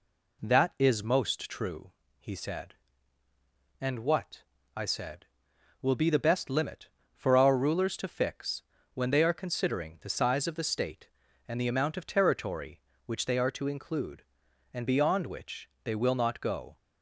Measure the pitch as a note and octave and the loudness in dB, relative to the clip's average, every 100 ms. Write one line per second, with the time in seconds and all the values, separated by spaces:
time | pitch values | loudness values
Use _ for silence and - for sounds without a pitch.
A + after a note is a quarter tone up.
0 | _ _ _ _ G#2+ B2 E3+ _ C3+ A2 | _ _ _ _ 2 4 4 _ 4 4
1 | G#2 C3 G#2+ - - - G2+ D#2 E2+ _ | 0 0 0 -6 -10 -6 -6 -6 -12 _
2 | _ _ - F#2+ - E2 E2 - _ _ | _ _ -10 -8 -6 -8 -10 -18 _ _
3 | _ _ _ _ _ _ _ _ C3+ B2 | _ _ _ _ _ _ _ _ -4 -2
4 | A#2+ D3+ - - _ _ _ - G#2 - | 2 0 0 -20 _ _ _ -8 -4 -4
5 | E2+ D#2 _ _ _ _ _ _ C3 B2+ | -6 -12 _ _ _ _ _ _ 0 2
6 | D#3+ D3+ D3+ F3+ - C3+ C#3 - - _ | 2 4 2 2 0 -2 -2 -8 -20 _
7 | _ _ C3 B2+ C3+ C3 C#3 E3+ F#3+ - | _ _ 4 6 6 6 2 2 -2 -4
8 | F#3 - F#2 - - - _ _ _ - | -10 -2 -2 -2 -10 -10 _ _ _ -4
9 | B2+ C#3+ E3 E3+ F3+ - F3+ G#2 D#2+ D#2+ | 0 4 2 0 -6 -2 -2 -2 -6 -12
10 | G#2 - B2 C#3 D3+ D#3+ D#3 - F2+ - | -10 0 0 2 -2 -4 -4 -2 -4 -6
11 | - _ _ _ - A#2+ B2 B2+ C#3 B2+ | -20 _ _ _ -8 -2 0 0 -2 -4
12 | - F#3+ F#3 C3 G#2 E2 C#2+ D2+ _ _ | -2 4 4 2 -2 -4 -8 -14 _ _
13 | - A2+ - B2+ B2+ - C#3+ C#3+ - D#3+ | -8 -4 -2 0 0 -2 -4 -6 -6 -4
14 | F#2 C#2+ _ _ _ _ _ B2 A#2+ B2+ | -4 -10 _ _ _ _ _ -6 0 4
15 | D3+ F#3+ A#2 D#2 - - - _ - A2 | 4 2 -2 -8 -10 -14 -16 _ -6 0
16 | B2 C3 A#2 - A2+ F2+ C2 - _ _ | 2 2 0 -2 -4 -4 -8 -20 _ _